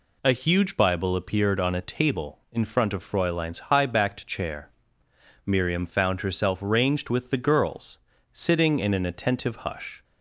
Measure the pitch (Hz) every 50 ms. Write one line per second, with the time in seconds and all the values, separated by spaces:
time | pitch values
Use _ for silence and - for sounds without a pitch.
0 | _ _ _ _ - 139 127 - - 156 175 190 202 180 - - 107 92 90 85
1 | 92 92 92 92 - - - 104 104 101 98 95 92 90 90 90 - - - -
2 | 156 151 117 90 76 71 - _ _ _ - 117 110 - - 127 113 104 101 92
3 | - - - 98 92 90 85 87 82 82 82 - - - 147 143 139 131 113 110
4 | 101 101 - - - - - - 92 82 76 73 73 - _ _ _ _ _ _
5 | _ _ _ _ _ - - _ _ 101 98 95 92 87 87 87 90 - - 104
6 | 95 92 92 92 - 98 92 - 107 98 92 90 98 101 107 117 127 135 147 143
7 | - - 120 123 123 - - 127 123 143 151 147 101 78 - - - - - _
8 | _ _ _ _ _ _ _ - - - 170 160 165 156 151 123 92 104 101 95
9 | 92 87 87 - - 127 127 123 - 131 113 - - - - - - - - -
10 | _ _ _ _